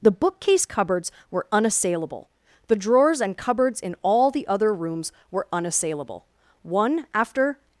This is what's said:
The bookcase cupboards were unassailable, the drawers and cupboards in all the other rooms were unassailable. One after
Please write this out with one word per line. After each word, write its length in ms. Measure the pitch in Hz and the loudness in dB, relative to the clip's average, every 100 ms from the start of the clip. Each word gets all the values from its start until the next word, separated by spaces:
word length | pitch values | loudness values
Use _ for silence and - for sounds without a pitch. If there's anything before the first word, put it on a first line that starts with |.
The 100 | 214 | 4
bookcase 540 | 180 359 - - 381 | 4 -2 -2 0 0
cupboards 460 | - - 190 180 - - _ | 0 -4 -2 -2 -4 -16 _
were 160 | 185 - | -8 -2
unassailable, 760 | 214 220 - 190 170 156 113 - _ _ _ _ | 0 2 0 -2 -2 -6 -10 -16 _ _ _ _
the 80 | |
drawers 460 | 220 196 247 294 311 | -2 4 4 4 2
and 160 | 202 185 | -2 -2
cupboards 420 | - 240 262 233 | -4 0 0 -2
in 160 | 185 175 | -8 -4
all 300 | 185 226 269 | 0 4 2
the 160 | 277 - | 0 -2
other 260 | 196 214 | 0 0
rooms 380 | 190 165 165 160 _ _ | 0 -4 -6 -8 _ _
were 180 | 185 - | -6 -4
unassailable. 760 | 175 170 - 160 151 135 87 _ _ _ _ | -4 -2 -2 -2 -6 -8 -14 _ _ _ _
One 420 | 170 185 226 320 277 | -4 0 0 0 -2
after 480 | 214 233 - 277 269 _ _ | -4 -2 0 0 -2 _ _